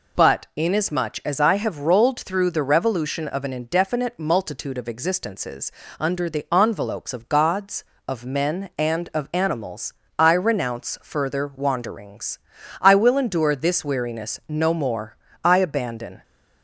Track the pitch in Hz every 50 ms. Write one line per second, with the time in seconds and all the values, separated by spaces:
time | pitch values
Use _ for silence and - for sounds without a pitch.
0 | _ _ _ - 165 147 123 - - _ _ 151 160 170 190 214 202 - 151 135
1 | 120 107 - - - 147 143 - 147 160 185 202 208 226 165 147 143 160 180 202
2 | 226 262 247 - - - 185 185 180 180 156 160 139 131 147 165 185 226 208 175
3 | 156 147 - - 160 147 - 139 131 135 131 127 120 117 - 180 190 - - 240
4 | - - _ - 156 156 165 190 185 - 147 - - 139 131 127 113 120 110 120
5 | 127 123 113 - - 110 95 - - 82 69 69 - - - - - - - -
6 | 156 170 180 175 175 170 151 151 - _ 170 180 208 233 214 160 135 113 104 92
7 | _ - - 117 117 _ 151 147 156 160 175 208 196 202 - - _ _ _ _
8 | _ - 135 117 120 127 135 139 139 147 160 190 196 - _ - 156 156 160 165
9 | 170 - - 156 139 - - 180 190 185 143 117 107 92 92 110 - - _ _
10 | _ _ _ - 160 160 170 180 185 220 226 190 135 123 123 120 - - - -
11 | _ - - 151 139 135 135 139 143 143 139 131 143 139 131 123 117 110 87 -
12 | 104 101 101 104 - - - _ _ _ _ - - - - - - 196 196 196
13 | 214 240 262 277 269 208 180 170 156 151 147 131 139 170 175 - - 143 139 127
14 | 120 120 113 113 107 - - - _ - 151 151 160 160 170 165 147 127 117 107
15 | 107 104 _ _ _ _ - _ - 175 180 185 190 156 135 139 123 120 117 110
16 | 110 95 95 98 _ _ _ _ _ _ _ _